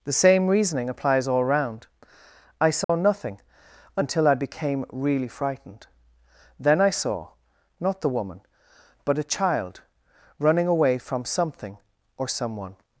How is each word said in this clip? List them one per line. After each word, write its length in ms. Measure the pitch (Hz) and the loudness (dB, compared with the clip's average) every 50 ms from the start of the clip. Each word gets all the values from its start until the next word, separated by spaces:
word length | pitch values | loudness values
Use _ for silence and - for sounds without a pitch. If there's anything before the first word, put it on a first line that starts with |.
| _ | _
The 100 | 143 135 | -4 -2
same 340 | - - 185 190 190 185 | 4 6 6 6 6 4
reasoning 420 | 185 190 214 214 180 160 131 120 123 | 2 2 2 0 0 -2 -4 -4 -4
applies 380 | 123 - - 143 135 135 123 | -6 -2 0 2 2 2 2
all 180 | 131 127 127 127 | 2 0 2 2
'round. 400 | 127 143 151 143 120 110 110 - _ _ _ - _ _ - - - - - _ _ _ _ | 2 0 0 0 -4 -8 -12 -16 _ _ _ -20 _ _ -20 -20 -20 -20 -20 _ _ _ _
I 120 | 151 165 | 0 2
saw 240 | 156 - - - 170 | 2 0 -2 -2 0
nothing, 440 | 170 180 202 196 - - 113 98 - _ _ _ _ _ - - - - - _ | 2 2 2 2 0 -6 -10 -10 -10 _ _ _ _ _ -20 -20 -20 -20 -8 _
until 320 | - 143 131 - 160 156 | -4 -4 -2 0 2 4
I 60 | 151 139 | 4 4
became 520 | 127 139 131 - - 160 143 139 135 131 - | 2 0 -8 -6 -6 -4 -4 -4 -4 -6 -8
really 360 | - 127 135 143 143 135 127 | -8 -4 -2 0 0 0 -2
frightened; 580 | 117 - - 143 139 135 127 _ 104 101 - - _ _ _ _ _ _ _ _ _ _ _ - _ _ - | -6 -6 -6 -6 -6 -6 -8 _ -20 -20 -20 -20 _ _ _ _ _ _ _ _ _ _ _ -20 _ _ 0
then 220 | 131 143 151 175 | 2 4 4 6
I 80 | 196 196 | 4 2
saw, 440 | 185 - - 123 104 87 80 - _ _ _ _ _ _ _ _ _ _ | 2 0 -4 -4 -4 -4 -8 -14 _ _ _ _ _ _ _ _ _ _
not 220 | 170 190 185 - | -4 -4 -4 -2
the 120 | - 143 127 | -4 -2 -2
Woman; 280 | 120 101 95 87 95 _ _ _ _ _ _ _ - _ _ _ _ _ | -2 -4 -6 -10 -14 _ _ _ _ _ _ _ -20 _ _ _ _ _
but 140 | 143 139 147 | -2 -2 -2
a 140 | 147 - - | -2 -6 -4
Child, 480 | - 196 185 156 120 95 90 - - _ _ _ _ _ _ _ _ _ _ _ _ | -2 0 0 0 -2 -4 -6 -12 -18 _ _ _ _ _ _ _ _ _ _ _ _
running 260 | 143 151 160 170 175 | 2 2 4 4 2
away 320 | 175 175 160 156 131 127 | 2 2 4 4 2 2
from 260 | 127 - - 139 123 123 | 0 -2 -6 -6 -6 -4
Something 540 | - - - 175 160 - - - 98 101 - _ _ _ _ _ _ _ | -4 -2 -2 -2 -2 -4 -10 -14 -14 -14 -16 _ _ _ _ _ _ _
or 100 | - 135 | -8 -6
Someone. 500 | 123 - - 127 113 110 104 98 92 95 _ _ _ _ _ | -6 -4 -4 -6 -6 -6 -8 -10 -12 -14 _ _ _ _ _